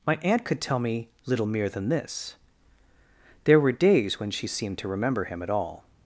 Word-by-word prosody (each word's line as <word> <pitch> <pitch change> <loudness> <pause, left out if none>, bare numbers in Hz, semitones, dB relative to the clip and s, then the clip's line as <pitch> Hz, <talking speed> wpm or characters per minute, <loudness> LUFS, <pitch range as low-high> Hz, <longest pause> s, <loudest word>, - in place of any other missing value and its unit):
"My 155 +1 +2
aunt 225 +6 +2
could - - -3
tell 130 -2 -1
me 115 -1 -4 0.2
little 125 -4 0
mere 105 -1 -1
than 100 0 -5
this. - - -4 1.1
There 150 +1 +9
were 135 -3 +4
days 125 - +4
when 105 -2 -5
she - - -4
seemed 100 -5 -4
to - - -7
remember 110 +8 -1
him 90 0 -9
at 90 - -8
all. 105 0 -3
115 Hz, 200 wpm, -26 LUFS, 100-135 Hz, 1.1 s, There